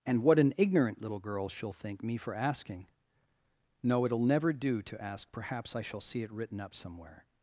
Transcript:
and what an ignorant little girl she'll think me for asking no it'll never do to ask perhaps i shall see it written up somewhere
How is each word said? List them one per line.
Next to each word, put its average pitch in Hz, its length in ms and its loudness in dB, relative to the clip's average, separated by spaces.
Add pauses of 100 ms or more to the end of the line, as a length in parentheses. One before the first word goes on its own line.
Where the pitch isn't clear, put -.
and 120 180 2
what 156 160 8
an 139 180 8
ignorant 180 440 4
little 107 180 -4
girl 98 300 -4
she'll 101 240 -6
think 104 300 -10
me 117 140 -2
for 110 160 -8
asking 107 540 -4 (960)
no 123 220 4
it'll 117 200 2
never 151 280 4
do 127 300 -2
to 107 200 -10
ask 101 300 -8
perhaps 117 440 -8
i 117 60 -4
shall 104 200 -10
see - 220 -6
it 107 80 -8
written 107 280 -8
up 98 160 -10
somewhere 85 500 -14 (180)